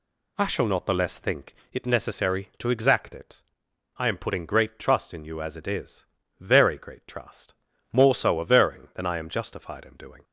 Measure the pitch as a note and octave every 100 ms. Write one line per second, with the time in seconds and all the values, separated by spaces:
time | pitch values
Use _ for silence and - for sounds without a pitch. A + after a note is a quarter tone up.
0 | _ _ _ - - - A2+ F#2 - F#2
1 | F2+ - - D#2+ - _ _ C3 B2 A#2+
2 | - - F#2+ F#2+ G2 _ A#2+ A2+ A#2 A#2
3 | - C2+ - - _ _ _ _ _ -
4 | B2 F#2+ A#2 F#2+ E2 G#2+ A2 _ - A#2+
5 | - E2 D2+ D#2+ D#2+ D#2 G2 G2 - -
6 | _ _ _ _ F#2 C3+ G#2+ D2 - C2
7 | - - - - - _ _ _ _ A#2+
8 | C3+ B2+ A2 E2 E2 B2 F2 - - -
9 | F#2 E2 D#2+ A2+ - D#2+ - C#2+ C#2+ B1+
10 | C2+ C2 _